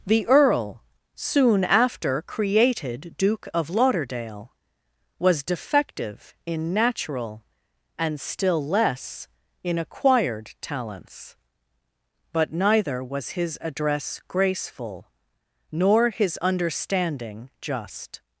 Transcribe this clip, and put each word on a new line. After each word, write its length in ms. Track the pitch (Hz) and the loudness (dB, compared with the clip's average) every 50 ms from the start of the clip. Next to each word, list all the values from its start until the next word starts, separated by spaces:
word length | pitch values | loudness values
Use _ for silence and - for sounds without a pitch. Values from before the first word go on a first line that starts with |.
| _ | _
The 200 | 185 220 226 208 | 2 2 2 4
earl, 560 | 220 262 294 294 254 170 127 107 104 123 - _ _ _ _ _ _ _ | 6 6 8 8 6 4 2 0 -4 -8 -12 _ _ _ _ _ _ _
soon 500 | - - - - 294 269 240 214 196 185 | -10 -10 0 2 4 6 6 6 4 4
after 580 | - - 214 247 247 - - - 143 131 143 - | 4 4 4 4 2 0 -4 -2 -2 -2 -2 -4
created 920 | - - - 208 196 196 214 240 262 247 - - 131 117 135 165 170 - | -6 -4 -2 -2 2 4 4 4 4 2 -2 -4 -6 -6 -6 -10 -14 -2
duke 300 | - 190 202 220 - - - - | 0 2 2 2 0 -6 -4 -2
of 160 | 170 156 143 | -2 -2 0
Lauderdale, 840 | 175 220 254 262 233 175 139 120 127 120 117 113 107 104 101 - _ _ _ _ _ _ _ _ _ _ _ _ _ _ | 0 2 2 2 2 0 -2 -4 -4 -6 -6 -6 -8 -12 -12 -16 _ _ _ _ _ _ _ _ _ _ _ _ _ _
was 240 | 180 185 175 143 - | 2 2 2 2 0
defective 920 | - 175 - - - - 294 294 - _ - 123 107 104 - - - _ _ _ | -4 -4 -4 -2 0 2 2 2 0 _ -6 -6 -6 -8 -12 -18 -20 _ _ _
in 280 | 170 165 156 160 165 185 | -6 -4 -2 -2 0 0
natural, 680 | 208 226 247 233 - - - 143 127 120 110 107 110 _ _ _ _ _ _ _ _ _ _ _ - | 2 0 0 0 -4 -6 -6 -4 -4 -6 -6 -8 -12 _ _ _ _ _ _ _ _ _ _ _ -4
and 200 | 165 160 151 143 | -2 -2 -2 -4
still 460 | - - - - 196 185 175 156 143 | -8 -10 -6 -2 0 2 2 0 0
less 600 | 143 175 214 226 160 127 - - - - - - _ _ _ _ _ _ _ - | 0 0 2 2 2 0 -2 -10 -14 -14 -16 -16 _ _ _ _ _ _ _ -4
in 140 | 175 170 | -4 -2
acquired 800 | 170 160 _ - - - 269 262 247 185 131 110 107 110 - - _ | -2 -4 _ -10 2 4 4 4 4 2 0 -2 -4 -8 -14 -16 _
talents; 760 | - - 147 135 120 107 101 92 - - - - - - - _ _ _ _ _ _ _ _ _ _ _ _ _ _ _ _ _ _ _ - | -8 -6 -6 -4 -4 -6 -8 -10 -12 -16 -20 -20 -20 -20 -20 _ _ _ _ _ _ _ _ _ _ _ _ _ _ _ _ _ _ _ 0
but 180 | 160 160 - | 0 0 0
neither 520 | - 170 190 202 220 220 196 - 127 127 131 | 0 0 2 4 4 4 2 0 -4 -4 -4
was 280 | 123 135 139 135 - | -4 -6 -6 -6 -6
his 280 | - 175 175 165 156 - | -4 -2 -2 -2 -4 -6
address 600 | - 165 139 - 151 151 147 147 - - - - _ | -8 -6 -4 -2 0 0 0 0 -4 -8 -10 -12 _
graceful, 840 | _ - 185 196 190 185 - - - - - 123 110 95 87 - _ _ _ _ _ _ _ _ _ _ _ _ _ | _ 0 0 2 2 0 -4 -8 -12 -10 -8 -8 -8 -8 -10 -14 _ _ _ _ _ _ _ _ _ _ _ _ _
nor 380 | 160 160 180 196 208 226 233 233 | -2 0 4 4 4 4 4 2
his 280 | - - 214 175 - | 2 0 0 0 0
understanding 1120 | - - 185 185 175 175 165 - - - - 196 185 175 170 151 123 120 110 104 107 123 131 _ _ | -2 -2 0 0 0 -2 -2 -4 -6 -4 -2 -2 0 0 -2 -2 -4 -6 -8 -8 -12 -14 -16 _ _
just. 600 | - - 139 120 104 104 - - - - - - _ _ _ _ | -6 -4 -4 -4 -6 -8 -14 -16 -14 -16 -18 -20 _ _ _ _